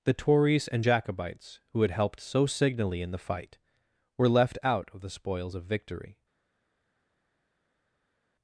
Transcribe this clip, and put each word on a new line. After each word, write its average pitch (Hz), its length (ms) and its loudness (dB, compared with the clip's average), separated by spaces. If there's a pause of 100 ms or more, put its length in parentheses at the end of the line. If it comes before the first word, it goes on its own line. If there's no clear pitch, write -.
The 131 120 2
Tories 147 520 4
and 117 160 -2
Jacobites, 107 760 -2 (140)
who 113 100 2
had 104 80 4
helped 101 300 -2
so 139 260 0
signally 113 560 -2
in 87 80 -6
the 92 80 -6
fight, - 400 -8 (580)
were 123 120 4
left 123 340 4
out 120 320 -2
of 98 60 -16
the 95 100 -10
spoils 90 460 -6
of 87 100 -8
victory. 98 560 -6 (2250)